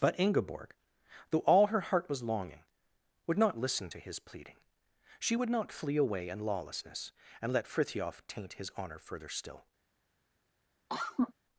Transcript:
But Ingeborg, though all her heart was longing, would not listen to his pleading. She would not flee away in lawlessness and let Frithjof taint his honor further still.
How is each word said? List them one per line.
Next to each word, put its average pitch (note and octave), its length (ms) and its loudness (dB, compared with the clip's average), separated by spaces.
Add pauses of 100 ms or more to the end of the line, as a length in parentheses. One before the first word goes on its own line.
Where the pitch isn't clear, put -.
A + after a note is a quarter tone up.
But D#3 180 4
Ingeborg, F3 540 2 (560)
though D#3+ 160 2
all G3 220 8
her G3+ 140 0
heart F3 280 0
was B2+ 140 -2
longing, F#2+ 400 -4 (640)
would E3 100 2
not G3+ 220 4
listen A2+ 320 -2
to - 100 -12
his F2+ 220 -10
pleading. - 340 -16 (640)
She - 160 0
would A#3 160 0
not A#3 240 -2
flee D3 240 -2
away G2+ 320 2
in G2 120 -4
lawlessness F2+ 720 -4 (300)
and A#2 100 -2
let B2 160 2
Frithjof G2 640 -2
taint G2 240 -10
his F#2+ 240 -10
honor F2 220 -8
further D#2 320 -10
still. - 360 -10 (1900)